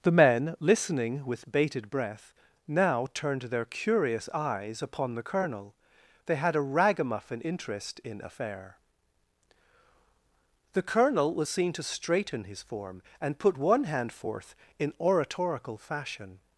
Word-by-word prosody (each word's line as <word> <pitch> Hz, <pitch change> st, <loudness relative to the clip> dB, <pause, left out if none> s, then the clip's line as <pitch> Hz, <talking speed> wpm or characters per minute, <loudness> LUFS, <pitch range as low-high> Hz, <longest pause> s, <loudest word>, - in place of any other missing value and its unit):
The 175 Hz, -, +6 dB
men, 155 Hz, -1 st, +7 dB
listening 145 Hz, -, +2 dB
with 120 Hz, -1 st, -6 dB
bated 135 Hz, -7 st, +1 dB
breath, 110 Hz, -6 st, -5 dB, 0.4 s
now 150 Hz, -7 st, +3 dB
turned 140 Hz, -3 st, -2 dB
their 120 Hz, -1 st, -2 dB
curious 215 Hz, -, 0 dB
eyes 110 Hz, -7 st, -3 dB
upon 130 Hz, -5 st, -4 dB
the 115 Hz, -, -6 dB
colonel. 130 Hz, -, -3 dB, 0.5 s
They 165 Hz, -, +2 dB
had 165 Hz, +2 st, +1 dB
a 150 Hz, -, +4 dB
ragamuffin 135 Hz, -, +2 dB
interest 160 Hz, -, -6 dB
in -, -, -11 dB
affair. -, -, -9 dB, 2.0 s
The 190 Hz, -, +3 dB
colonel 220 Hz, -, +4 dB
was 155 Hz, -2 st, -1 dB
seen 180 Hz, +3 st, +1 dB
to 165 Hz, -2 st, -6 dB
straighten 170 Hz, -, -1 dB
his 100 Hz, 0 st, -12 dB
form 95 Hz, -3 st, -10 dB, 0.2 s
and 145 Hz, -1 st, -3 dB
put 200 Hz, -3 st, +4 dB
one 215 Hz, -, +4 dB
hand 125 Hz, -, -2 dB
forth -, -, -9 dB, 0.2 s
in 145 Hz, 0 st, -1 dB
oratorical 170 Hz, -, +1 dB
fashion. 105 Hz, -10 st, -8 dB
145 Hz, 135 wpm, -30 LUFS, 115-175 Hz, 2.0 s, men